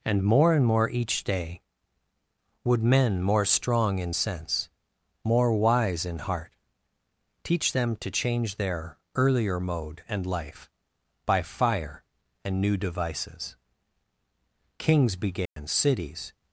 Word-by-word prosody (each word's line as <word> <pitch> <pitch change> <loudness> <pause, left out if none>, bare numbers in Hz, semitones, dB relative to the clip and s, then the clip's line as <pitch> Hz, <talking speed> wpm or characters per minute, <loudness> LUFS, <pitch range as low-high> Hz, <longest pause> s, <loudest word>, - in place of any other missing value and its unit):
And 100 -3 0
more 140 +12 +6
and 145 -5 +4
more 110 0 +3
each 120 -2 -1
day 90 -3 -4 1.0
Would 120 -2 +2
men 120 -6 +4
more 100 +2 +2
strong 110 -1 +3
in 85 -1 -4
sense, 85 -4 -1 0.6
more 120 +1 +3
wise 110 -5 +2
in 85 -2 -6
heart, 85 0 -5 0.9
Teach 170 -1 +1
them 120 -3 0
to 95 - -7
change 120 -3 -1
their 85 -7 -5 0.2
earlier 125 -8 +2
mode 85 -3 -6
and 100 -5 -4
life 85 -5 -6 0.6
By - - +2
fire 85 - -2 0.4
and 95 -1 -2
new 100 0 +1
devices. 90 -4 -5 1.2
Kings 135 -11 +3
began 90 -6 -5
Cities 85 - 0
100 Hz, 120 wpm, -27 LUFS, 90-120 Hz, 1.2 s, more